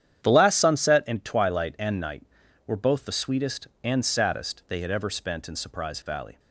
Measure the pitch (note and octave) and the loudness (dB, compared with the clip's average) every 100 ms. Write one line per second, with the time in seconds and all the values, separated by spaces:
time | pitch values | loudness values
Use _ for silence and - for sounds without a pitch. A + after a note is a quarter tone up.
0 | _ _ G#2+ C3 G3 - E3 D3+ - D3+ | _ _ 4 6 6 6 4 4 4 4
1 | C3+ A2+ - A2+ G2 F2 E2 D#2 G#2+ G2 | 2 -6 -2 2 2 0 -4 -4 -4 -2
2 | D#2 C#2+ - _ _ _ - G#2 B2+ C#3 | -4 -8 -16 _ _ _ -8 -2 0 0
3 | - - - C3 C3+ - - _ A#2 C3 | -2 -6 -2 -2 -2 -6 -14 _ -2 0
4 | A#2 - G2+ B1+ - - _ F2+ F2 G2+ | 0 0 0 0 -8 -14 _ -6 -2 -2
5 | G2+ - F#2 E2 D#2 D#2 - - D#2+ D2 | -4 -6 -6 -6 -8 -12 -10 -8 -8 -8
6 | - D2 A1 - _ | -8 -8 -10 -18 _